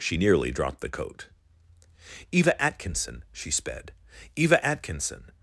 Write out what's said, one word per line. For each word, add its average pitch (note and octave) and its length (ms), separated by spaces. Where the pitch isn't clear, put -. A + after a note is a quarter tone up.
She - 160
nearly D#2+ 380
dropped C2+ 260
the - 100
coat. - 380
"Eva F3+ 320
Atkinson!" - 680
she - 180
sped. - 400
Eva D#3 280
Atkinson! - 680